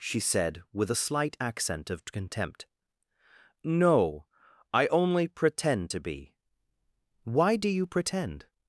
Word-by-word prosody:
she - - -2
said 85 +1 +1
with 105 +2 -1
a 120 - 0
slight 150 +4 0
accent 115 -10 -3
of - - -7
contempt. 95 -3 -7 1.0
"No! 160 - +4 0.5
I - - +5
only 175 +1 +3
pretend 150 - 0
to - - -4
be!" 70 0 -10 0.9
"Why 165 - +3
do 210 -2 0
you 185 -1 0
pretend?" 180 - -3
150 Hz, 125 wpm, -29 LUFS, -, 1.0 s, I